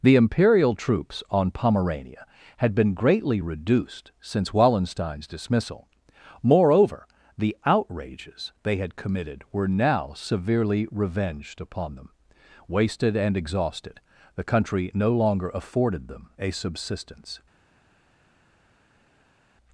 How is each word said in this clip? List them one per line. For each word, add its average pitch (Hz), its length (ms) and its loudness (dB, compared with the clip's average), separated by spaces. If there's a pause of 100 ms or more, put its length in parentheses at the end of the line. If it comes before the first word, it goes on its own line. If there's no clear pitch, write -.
The 131 120 8
imperial 156 580 6
troops - 560 -2
on 95 220 2
Pomerania 85 720 -2 (320)
had 117 160 0
been 104 220 2
greatly 123 440 0
reduced 85 840 -2
since - 320 -4
Wallenstein's 92 760 0
dismissal; - 640 -4 (520)
moreover, 165 640 4 (320)
the 107 280 -2
outrages 82 880 -4 (100)
they 104 140 0
had 92 180 -6
committed 85 560 -6
were 101 160 -2
now 95 480 0
severely 107 760 0
revenged 92 680 -4
upon 78 380 -8
them; 67 140 -20 (560)
wasted 107 500 0
and 101 200 0
exhausted, 85 600 -6 (360)
the - 80 -8
country 101 500 0
no 104 200 2
longer 104 360 0
afforded 92 600 -4
them - 200 -18 (120)
a 95 100 -2
subsistence. - 880 -10 (2250)